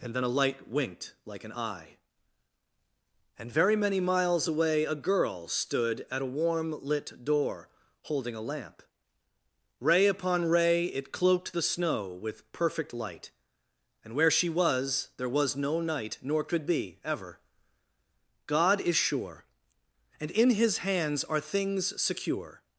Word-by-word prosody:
And 120 -1 -8
then 125 0 0
a 125 - +1
light 135 +1 0
winked 120 -8 -4
like - - -11
an - - -10
eye.... - - -7 1.4
And 115 +1 -10
very 185 - +5
many 205 -2 +1
miles 180 -2 +2
away 155 -1 +2
A 155 - -2
girl 145 - 0
stood 115 -1 -1
at 130 +1 -3
a 130 -1 -3
warm, 160 +1 -1
lit 145 -3 -4
door, 150 -1 0 0.3
Holding 130 -6 -3
a 110 - -7
lamp. 140 +3 -8 1.0
Ray 170 +9 +5
upon 185 -3 +1
ray 170 +1 +4
It 135 -6 -5
cloaked 180 0 +2
the 170 -1 -1
snow 155 - -1
with 110 +2 -8
perfect 165 -4 -2
light. 110 -8 -8 0.7
And 115 +1 -12
where 160 +2 +5
she 175 - +4
was 135 -6 +1
there 125 -1 -3
was 140 0 +1
no 145 +4 -1
night 155 -10 -3
Nor 150 +3 0
could 165 -2 -2
be, 95 - -2
ever. 95 - -6 1.1
God 170 +7 +4
is 175 -3 0
sure, - - 0 0.7
And 150 +1 -5
in 230 +6 +5
his 225 -3 +3
hands 165 -7 0
are 155 -1 -1
things 195 +4 -1
secure. - - -2
155 Hz, 145 wpm, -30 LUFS, 130-175 Hz, 1.4 s, very